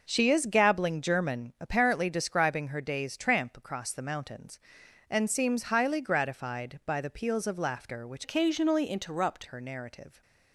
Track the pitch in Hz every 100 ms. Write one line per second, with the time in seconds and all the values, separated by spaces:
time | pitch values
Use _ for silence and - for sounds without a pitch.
0 | - - 233 311 247 214 208 185 180 160
1 | 156 175 165 120 120 - 170 226 247 170
2 | 180 165 - 180 160 151 143 147 139 139
3 | 135 - - 226 123 - - 135 113 -
4 | 131 151 135 107 - - - - - -
5 | _ 214 220 - 254 240 - 226 254 311
6 | 254 160 135 131 127 123 123 143 - 147
7 | 139 - 233 226 214 180 151 123 - 117
8 | 120 135 - 311 330 302 320 311 294 196
9 | - 156 180 - - 123 127 131 120 -
10 | - - _ _ _